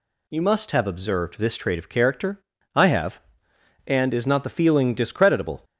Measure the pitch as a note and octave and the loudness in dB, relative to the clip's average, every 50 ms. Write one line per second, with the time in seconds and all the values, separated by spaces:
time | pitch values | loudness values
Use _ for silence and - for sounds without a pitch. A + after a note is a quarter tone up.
0 | _ _ _ _ _ _ D3+ D#3 E3+ G3 G#3+ G#3 - - - C3+ G2+ G2 F2 F2+ | _ _ _ _ _ _ -4 -2 0 2 0 0 -2 -2 -2 0 0 0 -4 -4
1 | F#2 G#2 G2 F2+ F2 E2+ - - G#2+ A2+ - - - G#2 F2+ E2+ - _ - B2 | -4 -2 -2 -2 -2 -4 -4 -4 -4 -4 -4 -4 -4 -4 -4 -4 -6 _ 0 2
2 | A#2 C3 C3+ - - F#3+ G3+ _ _ _ _ _ _ _ _ C3+ F3 F#3 C3+ F2 | 2 2 0 -2 -6 -6 -6 _ _ _ _ _ _ _ _ 2 4 4 4 0
3 | D#2 - - - _ _ _ _ _ _ _ _ _ _ _ _ _ - C3+ C3 | -2 -4 -8 -12 _ _ _ _ _ _ _ _ _ _ _ _ _ -2 0 0
4 | C3 C3 A#2+ A#2+ A2+ C3+ C#3 C#3 - A#2+ - - E3 E3 D#3 C#3+ C3 B2+ A#2 A2 | 0 0 -2 -2 0 0 -2 -2 -2 -6 -4 0 2 2 4 4 2 0 0 -2
5 | A#2 - - - F#3+ G3+ D#3 G2+ E2 D#2+ C#2+ - _ _ _ | -4 -6 2 4 4 4 4 2 -4 -6 -8 -10 _ _ _